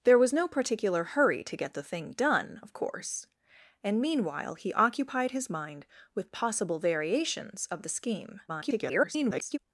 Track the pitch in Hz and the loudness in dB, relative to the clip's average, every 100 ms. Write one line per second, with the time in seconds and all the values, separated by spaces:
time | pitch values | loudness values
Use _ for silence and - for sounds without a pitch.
0 | - 247 254 285 349 277 247 233 202 175 | 8 8 8 4 0 -2 0 0 2 0
1 | 170 285 262 139 - - 143 - - 175 | 0 4 4 4 -6 -6 -6 -6 -8 -10
2 | 156 - 277 190 - - - - - - | -8 0 2 2 0 -14 -18 -6 -6 -6
3 | - - - _ _ - - _ 202 214 | -8 -10 -12 _ _ -20 -20 _ -2 0
4 | 294 311 170 143 - 160 185 - 226 262 | 2 0 0 -4 -6 -6 -2 4 4 2
5 | 269 262 254 262 254 165 151 147 - - | -2 0 0 -2 -4 -4 -6 -12 -16 -20
6 | - - - - 233 220 175 160 175 160 | -8 -8 -6 -2 -2 0 -2 0 2 2
7 | 156 247 320 - - - - 180 240 - | 2 0 0 -4 -8 -8 -6 -6 -6 -4
8 | 240 214 - 196 - 160 151 240 131 151 | -2 -4 -6 -14 -10 -6 -2 -2 2 2
9 | 285 302 262 - - - _ | 2 2 0 0 -4 -8 _